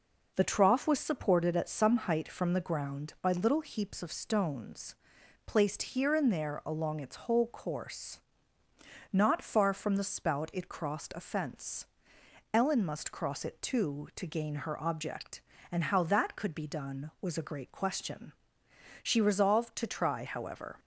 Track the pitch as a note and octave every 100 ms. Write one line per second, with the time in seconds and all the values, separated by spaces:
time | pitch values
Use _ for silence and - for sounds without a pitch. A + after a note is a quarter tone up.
0 | _ _ _ - F3+ - F#3+ B3+ - C#4+
1 | - C#4+ - F3 E3+ E3+ - - G#3+ A#3
2 | - D#3+ - - F3 F3+ F3 D#3 C#3 C#3
3 | D3 - F#3 F3+ G#3+ D#4 - - G3+ -
4 | E3 - - G#3+ E3+ C#3 G#2 - - -
5 | _ _ - _ - A3 G#3 - - B3+
6 | C#4 D#4 C#4 F3 D3+ D3 - D#3 D#3 D#3
7 | C3+ - - A#3 A#3 - - C#3 - -
8 | - - _ _ _ _ _ _ - -
9 | - F#3 G#3+ E4+ - A3+ G3 G3 G#3 G3
10 | F#3+ - E3 C#3+ D#3+ G3 - - D3+ D3+
11 | - - - G3+ D3 - - - - _
12 | _ - - - _ A3+ C4+ C4+ F3 D3+
13 | - - D3+ C3+ - - - B3+ D#3+ C#3+
14 | D3 - E3 D#3+ D3+ D3 D#3+ - E3 D#3+
15 | D#3 - - - _ - - F3 D3 F#3+
16 | E3 G3+ G#4 - G3+ D#3 D3+ D3+ C#3 C3+
17 | D3+ _ F#3 D#3+ C#3+ C#3+ - - F#3+ -
18 | - - D#3 _ _ _ _ _ - -
19 | - A#3 G#3 F#3+ G3 G#3+ A#3+ - A3 -
20 | D#3+ A#2+ A#2+ B2 F#2+ - - -